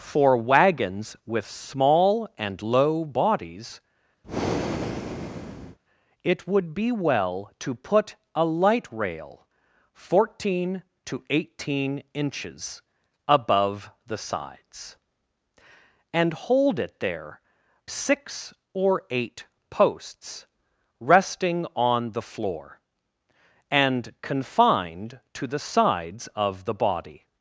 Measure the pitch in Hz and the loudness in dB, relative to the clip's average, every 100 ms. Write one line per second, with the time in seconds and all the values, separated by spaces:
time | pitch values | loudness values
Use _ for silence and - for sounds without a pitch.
0 | - 151 139 127 113 135 190 147 98 98 | 0 4 6 4 6 6 6 4 -2 -4
1 | 107 - - 110 - - - 131 135 160 | -10 -14 -4 -4 -4 -16 -10 2 4 6
2 | 190 226 220 - 104 95 107 123 147 160 | 4 2 -4 -6 -6 -4 0 4 4 0
3 | 160 123 185 208 82 87 117 - _ _ | -2 0 2 0 -4 -14 -16 -20 _ _
4 | _ _ - - - - - - - - | _ _ -8 -4 -2 -2 -4 -6 -6 -8
5 | - - - - - - - - _ _ | -10 -10 -12 -12 -14 -16 -18 -20 _ _
6 | _ _ 156 175 - 196 170 151 233 233 | _ _ -2 -2 0 0 0 -4 -2 0
7 | 165 120 92 90 101 _ - 123 - 208 | 2 2 0 -4 -10 _ -8 -8 2 2
8 | 208 - _ - 165 160 190 233 - 110 | 2 -16 _ -2 0 2 2 2 -4 -6
9 | 101 80 73 - _ _ _ _ _ _ | -4 -6 -12 -18 _ _ _ _ _ _
10 | - 180 220 - 208 180 180 185 _ _ | 2 4 4 -2 -2 -2 -2 -6 _ _
11 | - 131 _ 143 143 - - 139 135 139 | -10 -10 _ -2 -2 -10 -6 -2 -2 -4
12 | - 143 143 - 92 71 - - _ _ | -8 -6 -4 -6 -12 -12 -14 -14 _ _
13 | _ _ - 147 117 101 101 101 - _ | _ _ 2 2 4 2 2 -2 -14 _
14 | - 107 - 82 69 67 _ - - - | -10 -10 -6 -6 -8 -16 _ -20 -20 -20
15 | _ _ _ _ _ _ _ - _ _ | _ _ _ _ _ _ _ -20 _ _
16 | _ 165 170 156 - 262 277 165 87 _ | _ 0 0 -2 0 4 4 2 -4 _
17 | 104 82 76 - _ _ _ _ - - | -4 -4 -10 -18 _ _ _ _ -14 -8
18 | - 277 - - - _ _ 190 190 190 | 0 0 -2 -14 -16 _ _ 0 2 2
19 | _ 123 117 - - _ _ - 180 85 | _ -4 -4 -10 -20 _ _ 2 2 2
20 | - - - - - _ _ _ _ _ | -16 -18 -18 -18 -20 _ _ _ _ _
21 | 120 180 185 - 185 170 170 - 120 120 | 6 6 6 -4 -2 -2 -4 0 2 2
22 | 117 110 - - 104 80 71 - _ _ | -2 -6 -8 -6 -4 -4 -12 -20 _ _
23 | _ _ _ _ _ _ _ 143 135 127 | _ _ _ _ _ _ _ 2 4 2
24 | 113 _ - 139 131 - 240 123 87 85 | -4 _ -4 -4 -2 4 4 4 -2 -10
25 | 110 127 _ - 135 143 - 226 214 90 | -14 -14 _ -10 -8 -6 0 2 4 2
26 | 85 95 - - 101 95 92 104 110 85 | -4 -12 -12 -2 -2 -2 -6 0 0 0
27 | 78 73 _ _ | -8 -20 _ _